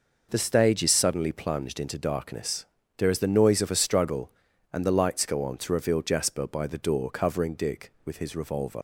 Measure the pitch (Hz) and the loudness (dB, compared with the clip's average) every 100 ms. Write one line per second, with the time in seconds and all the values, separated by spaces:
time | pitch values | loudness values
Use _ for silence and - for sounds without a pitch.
0 | _ _ _ 117 - 117 113 107 82 - | _ _ _ -4 2 4 4 4 2 4
1 | 92 85 80 - - 73 65 - 71 73 | 2 2 -2 -2 -4 -4 -4 -8 -8 -4
2 | 80 71 - 57 - - - _ _ - | -4 -4 -6 -10 -8 -8 -10 _ _ 0
3 | 95 92 98 104 107 101 98 92 - 95 | 0 2 4 6 6 6 0 0 2 2
4 | 85 69 64 _ _ _ _ 87 90 92 | 2 -2 -8 _ _ _ _ -4 2 2
5 | 92 - - 73 67 64 - 87 87 80 | 2 -2 -2 -2 -4 -6 -4 -2 0 -2
6 | - 82 - - 69 76 76 73 85 71 | 0 -2 -2 -4 -6 -4 -6 -4 -2 -2
7 | 65 - 90 80 82 78 78 - - _ | -2 -2 -2 0 -4 -2 -4 -6 -14 _
8 | - - 78 82 78 71 65 58 | -12 -8 -8 -8 -6 -6 -6 -6